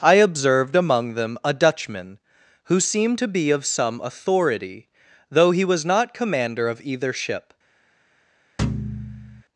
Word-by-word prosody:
I - - +9
observed 135 -9 +4
among 120 -10 +2
them 115 +1 -4
a 145 -1 +1
Dutchman, 110 - 0 0.5
who 175 +2 +1
seemed 220 +6 +1
to 250 - -1
be 175 -8 0
of 145 -1 0
some 115 +1 -1
authority, 125 - -2 0.4
though 165 +5 +5
he 180 +2 +1
was 180 -4 0
not 225 +7 +1
commander 120 - -2
of 115 0 -6
either 130 -1 -4
ship. - - -6
145 Hz, 130 wpm, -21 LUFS, 120-185 Hz, 0.5 s, I